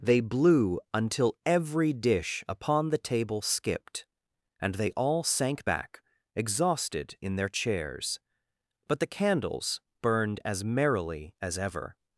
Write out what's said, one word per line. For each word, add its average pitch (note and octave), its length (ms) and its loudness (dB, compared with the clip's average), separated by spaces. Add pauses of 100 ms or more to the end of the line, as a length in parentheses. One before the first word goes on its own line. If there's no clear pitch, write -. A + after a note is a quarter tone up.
They A#2+ 180 6
blew A#2+ 600 4 (140)
until A2 520 2
every D#3+ 480 2
dish A2 560 2
upon D3+ 400 0
the D3+ 80 0
table A2 440 -2
skipped - 640 -4 (540)
and F#2+ 160 -2
they G#2 160 -2
all C#3+ 320 0
sank C#3 420 -2
back - 380 -4 (340)
exhausted A2 840 -2
in F#2+ 160 -4
their G2 120 0
chairs, E2 680 -4 (680)
but D3 120 -2
the D#3+ 80 0
candles E3 760 -2 (200)
burned A2 440 0
as G2+ 180 -4
merrily G#2 760 -2
as F#2 160 -4
ever. F#2 400 -6 (200)